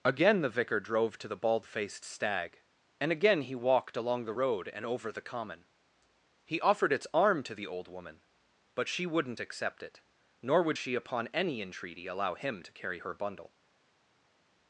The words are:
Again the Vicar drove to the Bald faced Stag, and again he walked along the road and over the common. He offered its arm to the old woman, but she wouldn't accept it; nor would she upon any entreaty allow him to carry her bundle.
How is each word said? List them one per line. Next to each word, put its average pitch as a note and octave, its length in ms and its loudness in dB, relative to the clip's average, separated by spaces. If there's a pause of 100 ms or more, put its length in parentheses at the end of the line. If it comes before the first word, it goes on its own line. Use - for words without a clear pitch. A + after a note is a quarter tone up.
Again E3 380 6
the C#3+ 80 2
Vicar A2 300 0
drove A2 400 2
to - 80 -10
the G2+ 80 -4
Bald A2+ 280 2
faced - 400 -6
Stag, F#2+ 580 -4 (380)
and D3+ 120 0
again E3+ 300 4
he C3 120 -6
walked B2+ 420 2
along A#2+ 300 0
the G#2+ 80 -4
road G#2+ 380 0
and G#2+ 160 -8
over A#2 260 -2
the - 100 -8
common. G2+ 440 -8 (800)
He D#3+ 160 -4
offered F#3 320 4
its - 200 0
arm F3 300 4
to A2+ 120 -8
the G2 120 -8
old F2+ 220 -6
woman, F2 320 -12 (560)
but B2 100 0
she - 180 -4
wouldn't D3+ 360 -2
accept - 420 -6
it; - 220 -14 (380)
nor D3 200 4
would D#3 160 2
she B2+ 200 -2
upon A#2 380 -4
any D3+ 280 -2
entreaty F2 460 -10
allow F#2 280 -2
him A2+ 280 -6
to - 100 -20
carry F2+ 260 -8
her F2+ 140 -8
bundle. F2 400 -8 (1160)